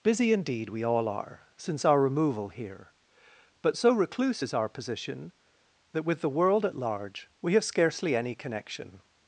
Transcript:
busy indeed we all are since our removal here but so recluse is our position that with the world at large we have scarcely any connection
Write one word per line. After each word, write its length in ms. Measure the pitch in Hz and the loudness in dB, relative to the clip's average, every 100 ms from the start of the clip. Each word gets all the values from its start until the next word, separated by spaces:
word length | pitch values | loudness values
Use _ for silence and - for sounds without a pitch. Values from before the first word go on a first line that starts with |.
busy 300 | 214 233 233 | 2 2 2
indeed 360 | 214 151 117 107 | 2 0 -4 -4
we 140 | 110 | -2
all 240 | 117 117 113 | 2 2 2
are 340 | 104 - - _ | -4 -8 -14 _
since 300 | _ - 151 | _ -6 0
our 160 | 165 143 | 4 6
removal 480 | 135 139 156 110 101 | 4 2 0 -2 -8
here 380 | - 104 98 - _ _ _ - - _ _ | -10 -12 -14 -20 _ _ _ -20 -20 _ _
but 160 | 165 - | -2 4
so 160 | 247 | 4
recluse 500 | 233 175 - 262 - | 4 0 0 -2 -2
is 140 | 127 | -4
our 140 | 127 110 | -2 -2
position 640 | - 120 110 - 131 165 _ _ _ _ _ _ | -6 -8 -8 -8 -10 -14 _ _ _ _ _ _
that 120 | 160 | -4
with 160 | 160 160 | -2 -2
the 80 | 156 | 0
world 360 | 139 185 208 | 2 4 4
at 120 | 202 - | 0 -2
large 520 | 120 101 101 - - _ | -4 -4 -8 -14 -18 _
we 120 | 175 | 2
have 100 | 208 | 2
scarcely 500 | - - 165 - 175 | 2 2 2 2 0
any 200 | 117 123 | 0 -2
connection 680 | 117 135 107 - - 101 95 _ _ | -8 -8 -8 -8 -14 -14 -18 _ _